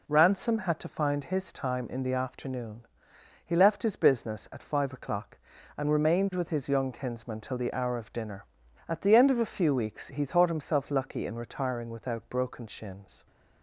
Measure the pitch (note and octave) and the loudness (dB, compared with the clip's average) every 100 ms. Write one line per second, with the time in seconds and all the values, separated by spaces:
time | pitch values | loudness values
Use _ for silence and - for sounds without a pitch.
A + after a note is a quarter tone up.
0 | - D3+ F3 G3 - A3 F#3 D#3+ D3+ - | 4 6 6 4 0 0 0 -2 -4 -2
1 | D3 C#3+ - F#3 - - C3+ B2+ B2 C3+ | 0 0 -2 -2 -2 -4 -2 -2 -2 -4
2 | B2+ B2+ B2+ - C#3 C3 A2+ A2 - _ | 0 0 -2 -6 -6 -6 -6 -10 -16 _
3 | _ - - - _ E3+ G3 - A3 - | _ -20 -20 -20 _ 6 6 4 -2 4
4 | D3+ C3 A2+ G#2+ - - - C#3+ C#3 C3+ | 4 4 -2 -6 -8 -12 -4 -2 -2 -4
5 | - G#2 G#2 - - - - - D3 D3+ | -4 -6 -6 -20 -20 -20 -16 -6 0 2
6 | D#3 F3 G3 F#3 E3+ D3+ C3+ C3+ C3+ A#2+ | 2 2 0 -2 -2 -2 0 0 0 -4
7 | B2+ A#2 - A2 - B2 A#2+ - B2 B2 | -6 -6 -8 -8 -6 -4 -2 -2 -2 -4
8 | A2 A#2 A2 G2 - _ - - - E3 | -4 -6 -6 -8 -14 _ -20 -20 -8 -2
9 | G3 A3 C4+ A#3+ A3+ - D#3+ C3+ A2 - | 6 6 6 4 -2 2 2 2 -2 -4
10 | - C3 C#3+ F3 F3 D#3+ - D3 - C#3 | -8 -4 0 2 2 0 0 -2 0 -2
11 | C3 B2+ E2 A#2 A#2+ - C3+ A#2+ A#2 A2+ | -2 -4 -4 -6 -8 -4 -4 -4 -6 -6
12 | - A2+ _ B2+ B2+ - A2+ - G#2+ F#2+ | -4 -6 _ -4 -4 -6 -10 -8 -10 -12
13 | G2+ - - _ _ _ | -10 -12 -12 _ _ _